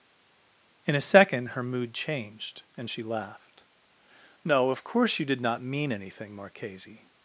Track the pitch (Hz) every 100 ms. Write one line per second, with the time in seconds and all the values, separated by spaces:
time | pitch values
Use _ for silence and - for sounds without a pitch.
0 | _ _ _ _ _ _ _ _ - 147
1 | - 196 196 123 123 131 123 127 123 117
2 | - 143 107 107 - - - - 117 -
3 | 110 113 101 110 - - _ _ _ _
4 | _ - - - 165 139 131 131 - 233
5 | 233 - 143 131 120 120 123 139 147 104
6 | 95 - 104 101 98 - 110 95 107 110
7 | - _